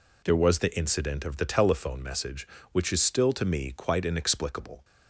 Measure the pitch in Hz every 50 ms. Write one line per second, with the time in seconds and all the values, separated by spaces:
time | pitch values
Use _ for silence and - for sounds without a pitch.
0 | _ _ _ _ _ - 85 82 85 87 87 - - 87 - - 80 76 - -
1 | 73 73 71 71 - 76 71 - 76 - - - 104 95 82 - - 71 64 65
2 | 65 65 65 - - 65 67 71 - _ - - - _ _ 92 87 - 90 85
3 | - - - 127 127 131 131 - 107 95 82 71 67 67 64 - - - 85 90
4 | 92 85 85 82 73 - - - 80 69 - - 57 58 62 - _ _ _ _
5 | _